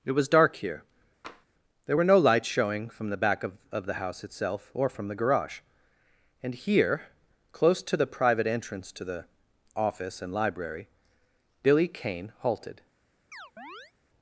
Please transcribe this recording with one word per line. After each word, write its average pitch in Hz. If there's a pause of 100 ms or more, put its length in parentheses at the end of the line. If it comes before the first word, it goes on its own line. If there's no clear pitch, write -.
It 135
was 139
dark 160
here, 85 (1040)
there 143
were 170
no 190
lights 117
showing 107
from 110
the 98
back 98
of 98 (120)
of 104
the 95
house 92
itself 101
or 131
from 101
the 104
garage; 113 (840)
and 127
here, 147 (500)
close 175
to -
the 147
private 113
entrance 110
to -
the 87 (500)
"office" 101
and 90
library, 90 (720)
Billy 151
Kane 95
halted. 101 (1400)